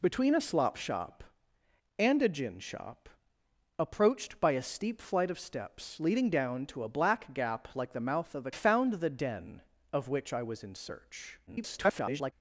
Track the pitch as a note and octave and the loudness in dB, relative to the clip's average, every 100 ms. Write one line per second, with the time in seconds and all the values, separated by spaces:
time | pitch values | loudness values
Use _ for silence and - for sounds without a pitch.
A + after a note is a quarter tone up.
0 | F3+ - C4 D#4 - E3 B2 - - G2 | 2 4 4 4 4 4 4 0 -2 -2
1 | F2 - - _ _ _ _ _ _ - | -2 -10 -20 _ _ _ _ _ _ 0
2 | A3 C#4+ A#3+ C#3+ A#2+ F2+ - - - A#2+ | 4 6 4 2 -4 -6 -10 -10 -10 -12
3 | - _ _ _ _ _ _ - D#3 - | -20 _ _ _ _ _ _ -4 -4 4
4 | G#3 C4 - - E3 C3 B2+ - G#3+ A3+ | 4 4 -8 2 2 2 -2 -4 -4 -4
5 | - F#3 F#3 E3+ - B2+ G2+ - - - | 0 2 2 -2 -6 -8 -8 -12 -14 -2
6 | D#3+ A3+ B3 E3 B2+ B2+ C#3+ C3+ A2 C#3+ | 2 2 2 2 0 -2 -6 -6 -6 2
7 | F3 A#3 - C3 A#2+ A2 - C3 B2+ B2+ | 2 2 -2 -2 -2 -2 -4 -6 -4 -2
8 | A#2+ D3+ E3 C#3+ B2+ - G#3+ A#3 C4 G3 | 0 -2 -2 -6 -6 2 4 4 2 0
9 | E3 C3 C#3 G#2 F2 E2+ _ _ _ C#3+ | -2 -2 -4 -4 -10 -16 _ _ _ -4
10 | B2+ C#3 - A#2+ A#2 A2 G2+ F#2+ - - | 0 -4 -2 -4 -4 -6 -10 -12 -12 -12
11 | _ - - - - - A3+ - G3+ - | _ -16 -16 -20 -10 -8 -8 0 0 2
12 | G#2+ D3 C3+ _ | -4 -2 -4 _